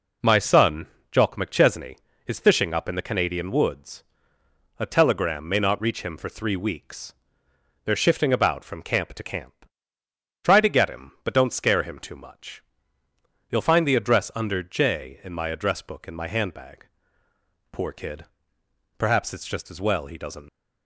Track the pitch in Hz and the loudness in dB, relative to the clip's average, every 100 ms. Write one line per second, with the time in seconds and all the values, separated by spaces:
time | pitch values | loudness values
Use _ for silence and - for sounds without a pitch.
0 | _ _ 113 107 - 165 95 76 - _ | _ _ 4 4 6 6 6 2 -12 _
1 | _ - 110 - 95 - 139 87 65 - | _ 2 2 0 -6 4 4 4 -14 -16
2 | _ _ - 113 214 - 90 82 - 90 | _ _ -10 2 4 4 0 0 -2 -6
3 | - 104 87 87 87 127 104 71 - - | -2 -2 0 -2 -2 0 0 -2 -16 -20
4 | _ _ _ _ _ _ _ _ 113 - | _ _ _ _ _ _ _ _ -2 2
5 | 156 92 87 76 78 101 98 101 113 - | 2 2 -2 -4 -4 0 0 0 -2 -4
6 | 90 80 95 - 107 95 104 87 _ - | -10 -8 -10 -6 -4 -2 -4 -6 _ -18
7 | - _ _ _ _ _ _ _ - 107 | -18 _ _ _ _ _ _ _ -4 2
8 | - 160 143 123 98 71 - 85 - 107 | 2 2 0 2 2 0 -10 -14 -4 -4
9 | 85 - - 92 64 _ - _ _ _ | -4 -10 -10 -10 -12 _ -20 _ _ _
10 | _ _ _ _ - 202 208 143 95 62 | _ _ _ _ 4 4 6 2 2 -2
11 | 67 _ - 131 127 - 117 95 78 71 | -18 _ 0 2 2 0 0 2 0 -10
12 | - 71 67 - - - _ _ _ _ | -14 -14 -18 -18 -18 -18 _ _ _ _
13 | _ _ _ _ _ 117 - 165 156 127 | _ _ _ _ _ -2 4 4 4 2
14 | 107 113 - 113 110 95 87 - 139 80 | 4 2 2 -6 -2 -4 -4 0 0 0
15 | 67 67 92 85 82 80 101 95 - 82 | -8 -14 -10 -6 -4 -2 -2 -4 -8 -14
16 | - 82 82 110 101 82 65 - - _ | -12 -10 -6 -4 -4 -8 -18 -20 -20 _
17 | _ _ _ _ _ _ _ - 87 - | _ _ _ _ _ _ _ -8 -8 -6
18 | 82 76 - _ _ _ _ _ _ _ | -10 -10 -16 _ _ _ _ _ _ _
19 | 110 113 - 92 - 95 - 82 104 92 | 0 0 -2 -12 -8 -8 -8 -4 0 0
20 | 71 80 76 76 73 _ _ _ | -4 -10 -10 -12 -18 _ _ _